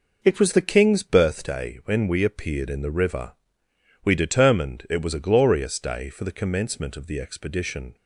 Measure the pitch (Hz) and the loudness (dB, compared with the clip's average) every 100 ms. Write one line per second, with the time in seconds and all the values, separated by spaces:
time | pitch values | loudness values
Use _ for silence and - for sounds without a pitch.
0 | _ _ 196 - 196 190 - 202 214 202 | _ _ 2 4 2 2 2 4 4 2
1 | - 95 80 - - 65 62 60 - 110 | 4 4 4 0 -8 -8 -8 -10 -4 0
2 | 104 87 101 - 82 71 67 69 73 80 | 0 2 0 -2 -6 -4 -4 -6 -4 -2
3 | 90 65 60 _ _ _ _ _ _ _ | -2 -2 -10 _ _ _ _ _ _ _
4 | - 85 82 - 135 104 69 64 - 85 | 0 0 0 4 4 4 -2 -10 -4 -4
5 | 82 78 80 113 135 80 67 - 67 60 | -2 -4 2 4 4 2 -2 -8 -8 -8
6 | 65 - 95 - 95 92 113 - 71 71 | -10 -8 -10 -6 -4 -4 -4 -6 -8 -10
7 | 73 71 64 - 78 90 85 - 64 _ | -8 -8 -8 -12 -8 -6 -6 -10 -12 _